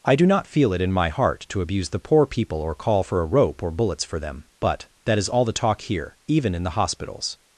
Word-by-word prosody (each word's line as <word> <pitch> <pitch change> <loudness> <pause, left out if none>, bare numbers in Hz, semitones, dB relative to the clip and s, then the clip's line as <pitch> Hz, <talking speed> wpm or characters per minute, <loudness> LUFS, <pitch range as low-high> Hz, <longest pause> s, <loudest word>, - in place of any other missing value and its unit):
I 130 - +6
do 175 - +5
not 195 +1 +4
feel 140 -9 +3
it 90 - -2
in 90 0 +1
my 90 -3 +2
heart 75 - 0
to 100 - -3
abuse 95 0 -2
the - - -4
poor 155 -2 +5
people, 110 - -4
or 80 +1 -4
call 100 +4 +1
for 90 -2 -1
a - - -1
rope 80 - +2
or 85 - -4
bullets 100 +6 -1
for 85 - -6
them, 75 -1 -10 0.2
but, - - -1 0.2
that 110 -2 +3
is 100 - +1
all 125 0 +3
the 115 - -1
talk 110 -2 0
here, - - -5
even 150 - +1
in 85 - -5
the 90 - -2
hospitals. - - -3
95 Hz, 260 wpm, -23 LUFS, 85-125 Hz, 0.2 s, I